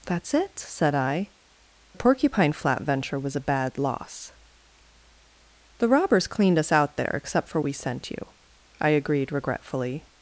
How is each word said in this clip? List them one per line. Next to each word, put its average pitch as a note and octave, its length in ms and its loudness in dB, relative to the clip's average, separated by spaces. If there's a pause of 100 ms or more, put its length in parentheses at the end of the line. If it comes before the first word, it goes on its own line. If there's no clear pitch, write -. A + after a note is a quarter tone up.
"That's - 260 -4
it," F4 240 -2
said - 380 0
I. C#3+ 340 -2 (600)
"The - 40 -20
Porcupine A#3+ 580 4
Flat C3+ 300 -2
venture C#3 360 -2
was C#3 160 -6
a C#3+ 160 -4
bad C3 260 -2
loss?" - 560 -6 (1500)
"The A#3 80 2
robbers C4 400 4
cleaned F#3 320 4
us D3+ 120 0
out D3 240 4
there - 140 -2
except - 380 -2
for D#3+ 160 -2
we C#3+ 80 -2
sent - 400 -8
you," - 160 -12 (520)
I D3+ 100 2
agreed D3 420 0
regretfully. C3+ 760 -6 (160)